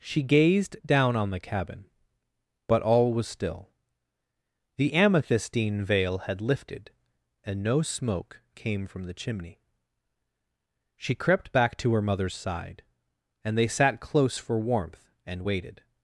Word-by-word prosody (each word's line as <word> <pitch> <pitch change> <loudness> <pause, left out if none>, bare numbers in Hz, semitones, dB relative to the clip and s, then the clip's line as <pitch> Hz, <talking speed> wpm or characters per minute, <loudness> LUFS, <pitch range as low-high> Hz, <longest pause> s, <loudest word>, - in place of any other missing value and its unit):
She 155 - -2
gazed 160 +8 +4
down 135 -5 +4
on 105 -2 0
the 95 -2 -5
cabin, - - -7 0.8
but 115 0 +3
all 120 +2 +4
was 115 -2 -2
still. - - -7 1.1
The 140 +2 +1
amethystine 120 - +2
veil 95 -2 +1
had 95 +1 -7
lifted, 135 +4 -4 0.5
and 100 0 -6
no 120 +10 +1
smoke 110 - -5
came 100 -3 -5
from 95 -1 -12
the 90 0 -10
chimney. 95 -4 -9 1.4
She - - -2
crept 175 +9 +1
back 120 -3 +3
to 120 -2 +1
her 110 - +3
mother's 95 -3 -2
side, 85 -4 -8 0.6
and 110 +1 -2
they 115 - +4
sat 135 +4 +3
close 135 -7 +1
for 115 -1 -3
warmth, 110 -8 -3 0.2
and 90 +2 -9
waited. 100 -3 -5
115 Hz, 140 wpm, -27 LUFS, 100-130 Hz, 1.4 s, gazed